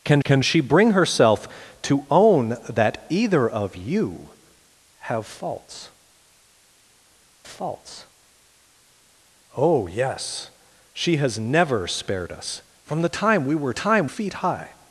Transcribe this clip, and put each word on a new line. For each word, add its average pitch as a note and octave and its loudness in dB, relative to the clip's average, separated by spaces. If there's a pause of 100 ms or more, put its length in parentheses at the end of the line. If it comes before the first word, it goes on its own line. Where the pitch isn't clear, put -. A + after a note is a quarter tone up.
Can C#3+ 4
can C#3 4
she D#3+ 2
bring E3 4
herself D3 4 (360)
to C#3 0
own D3 4 (120)
that A2 0
either F3 2
of G#2 -4
you F#2+ -4 (720)
have A2+ -6
faults - -12 (1600)
faults?" - -12 (1500)
"Oh, C3 2
yes: G#2+ -6 (420)
she E3+ 0
has B2+ -2
never B2 0
spared F2+ -6
us, - -12 (220)
from D#3 -4
the E3+ 0
time G3+ 0
we C#3+ 0
were C#3+ -2
time G3+ 0
feet G3 -6
high." - -4 (180)